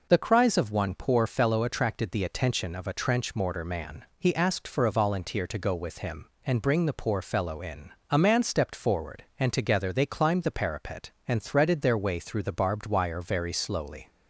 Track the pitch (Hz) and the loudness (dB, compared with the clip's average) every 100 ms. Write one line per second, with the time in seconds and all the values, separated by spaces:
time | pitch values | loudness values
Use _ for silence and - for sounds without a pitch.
0 | _ 170 - 226 247 - 107 104 98 92 | _ 2 6 4 6 2 0 0 0 -2
1 | - 123 113 - 117 113 117 - 120 - | 2 2 2 2 2 2 0 0 -2 -2
2 | 107 107 90 - 127 - 87 90 92 - | -4 -2 -2 0 0 0 -4 -6 -6 -4
3 | - 123 - 107 92 90 82 85 78 135 | 0 0 -2 -2 -2 -2 -4 -4 -6 -12
4 | - _ 180 - 180 - - - 117 101 | -18 _ 0 2 0 -2 -6 0 2 4
5 | 104 98 90 107 90 104 101 90 82 - | 2 0 -2 -4 -4 -2 -2 -2 -4 -6
6 | 90 76 - _ - 123 139 160 160 - | -8 -8 -14 _ -2 0 2 2 0 -2
7 | 117 98 - 107 87 78 87 76 73 - | -2 -2 0 -2 -2 -6 -8 -10 -16 -20
8 | _ 151 190 233 233 - 139 - 123 90 | _ 4 4 4 2 0 -2 -2 0 0
9 | 78 - - _ 131 131 110 104 95 95 | -2 -14 -20 _ -2 0 0 0 0 0
10 | 143 - 156 180 160 - 92 76 - - | -2 0 2 2 0 -2 -2 -4 -8 -12
11 | - _ - 113 - 139 156 165 135 113 | -14 _ -2 -2 2 2 4 2 2 2
12 | 98 87 - 110 98 90 95 104 104 101 | 2 -2 -2 -4 -2 0 0 0 0 0
13 | 87 85 87 92 85 85 - 92 73 76 | 2 -2 -2 -2 0 -4 -2 -4 -4 -12
14 | - _ | -18 _